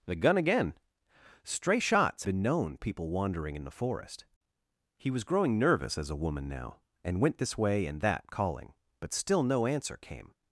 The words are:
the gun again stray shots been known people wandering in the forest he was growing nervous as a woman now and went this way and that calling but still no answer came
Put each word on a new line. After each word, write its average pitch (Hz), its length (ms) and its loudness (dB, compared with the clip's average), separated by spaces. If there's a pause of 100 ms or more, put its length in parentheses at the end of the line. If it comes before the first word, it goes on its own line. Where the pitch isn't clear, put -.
the 90 100 -4
gun 120 200 4
again 175 380 2 (680)
stray - 360 0
shots - 440 2
been 95 200 0
known 110 360 0
people 85 320 -4
wandering 87 460 -2
in 73 80 -8
the 67 80 -10
forest - 540 -8 (720)
he 135 120 -4
was 127 140 -2
growing 170 340 2
nervous 113 400 2
as 73 120 -4
a 76 80 -4
woman 71 320 -2
now 64 300 -10 (240)
and 90 180 0
went 147 160 2
this - 200 -4
way 101 280 2
and 76 160 -6
that - 280 0
calling 87 440 -4 (260)
but - 140 -8
still 190 300 2
no 123 220 2
answer 139 300 -2
came - 380 -14 (180)